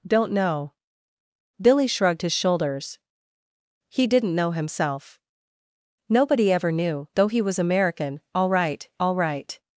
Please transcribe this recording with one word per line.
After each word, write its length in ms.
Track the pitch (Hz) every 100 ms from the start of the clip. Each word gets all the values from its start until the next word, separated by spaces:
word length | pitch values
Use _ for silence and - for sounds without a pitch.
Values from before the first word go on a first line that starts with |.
"Don't 260 | 180 214 226
know." 420 | 196 190 151 143 _ _ _ _ _ _ _ _ _
Billy 260 | 214 277 262
shrugged 360 | - 190 170
his 100 | 175
shoulders. 680 | - 185 175 151 139 - - _ _ _ _ _ _ _ _ _
"He 180 | - 254
didn't 280 | 247 214
know 180 | 170 170
himself. 680 | 165 156 - 156 139 - - _ _ _ _ _ _ _ _ _
Nobody 420 | 226 277 269 202
ever 200 | 180 175
knew, 380 | 160 175 147 147
though 140 | - 208
he 120 | 233
was 180 | 196 185
American, 600 | 175 185 185 - 147 143 _
all 140 | 185 185
right, 400 | 185 165 - - _
all 160 | 180
right." 440 | 185 165 143 - - _